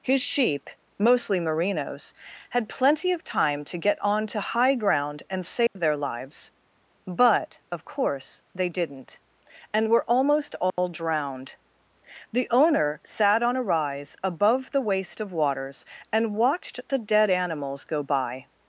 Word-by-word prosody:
His 265 0 +3
sheep, 195 - +2 0.3
mostly 225 -3 +4
merinos, 160 -3 -1 0.3
had 245 -3 -1
plenty 300 +10 +2
of 350 -2 -2
time 145 -1 0
to 175 - -4
get 205 +4 +1
on 210 +1 +1
to 215 - -2
high 245 +6 +2
ground 150 - 0
and 185 -1 -4
save 235 +1 0
their 155 -3 +2
lives; 135 -1 -2 0.5
but, 220 +6 +2
of - - -7
course, 140 - -3
they 185 0 0
didn't, 165 -7 -5 0.5
and 220 +1 +2
were 230 - +4
almost 285 +5 +2
all 180 0 0
drowned. 150 -6 -4 0.8
The 250 +2 0
owner 245 - +3
sat 210 +2 +3
on 245 +2 +1
a - - 0
rise 145 - -1
above 210 +8 +1
the 275 - +2
waste 190 -5 -1
of 200 -4 -6
waters 140 -3 -1 0.3
and 220 -1 +1
watched 250 - 0
the 270 -1 0
dead 215 -1 +3
animals 155 -7 -1
go 150 -2 -3
by. 135 -2 -2
190 Hz, 150 wpm, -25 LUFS, 150-240 Hz, 0.8 s, mostly